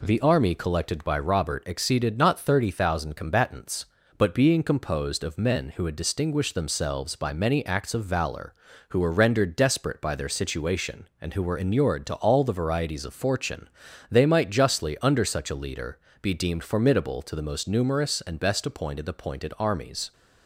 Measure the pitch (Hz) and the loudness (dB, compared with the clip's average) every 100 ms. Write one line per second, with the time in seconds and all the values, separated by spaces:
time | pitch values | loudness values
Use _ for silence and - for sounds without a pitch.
0 | 92 110 143 170 101 82 90 85 - 80 | 2 2 4 4 4 0 0 0 -2 -4
1 | 82 73 73 98 82 71 - 87 - 127 | -2 -2 2 0 0 -4 -6 -6 0 2
2 | 117 110 170 - - 143 110 - 87 78 | 0 2 2 2 2 2 2 0 0 0
3 | 76 73 80 107 127 64 - - - _ | -4 -8 0 0 0 -4 -10 -10 -10 _
4 | _ _ 104 104 143 165 156 143 - 78 | _ _ 2 6 4 4 2 0 0 -2
5 | 71 76 78 85 117 113 67 - 85 76 | -2 -4 -6 -2 0 0 -4 -4 -4 -2
6 | 82 - 156 147 135 - 76 - 76 69 | -4 -2 -2 0 -2 -4 -4 -2 -2 -2
7 | 69 - 73 76 110 143 - 95 - 117 | -6 -6 -4 0 0 0 0 -4 -2 -6
8 | 98 90 78 62 - _ - - _ 95 | -2 0 0 -4 -12 _ -20 -20 _ 0
9 | 85 85 113 113 95 82 131 - 76 - | 2 4 4 4 0 4 2 2 -6 -4
10 | 76 71 69 - - 85 78 92 - - | -4 -4 -4 -4 -2 -2 -2 -2 -4 -10
11 | - _ 85 98 87 85 92 117 135 73 | -18 _ -6 -4 -2 -2 0 2 2 0
12 | 71 82 101 135 127 90 80 82 80 76 | -4 0 4 4 4 0 0 0 -2 -4
13 | 69 - 135 131 - - - _ - - | -8 -4 -2 -2 -4 -8 -12 _ -20 -20
14 | - 110 147 165 117 101 135 - 80 73 | 2 4 6 4 2 2 2 2 -4 0
15 | 131 139 95 85 - 71 69 65 60 - | 2 2 2 -2 -4 -6 -6 -8 -10 -12
16 | _ _ 101 85 90 85 - 107 123 113 | _ _ -2 0 0 -2 -2 2 4 4
17 | 71 64 - 78 76 73 - 110 127 139 | 0 -8 -6 -6 -4 -4 -2 0 2 0
18 | 147 - - 80 92 107 143 - 78 71 | -2 -4 -6 -2 0 0 -4 -6 -6 -4
19 | 78 - - 71 78 - 107 90 - - | -8 -6 -8 -6 -8 -2 -2 -2 -4 -10
20 | - _ _ _ | -10 _ _ _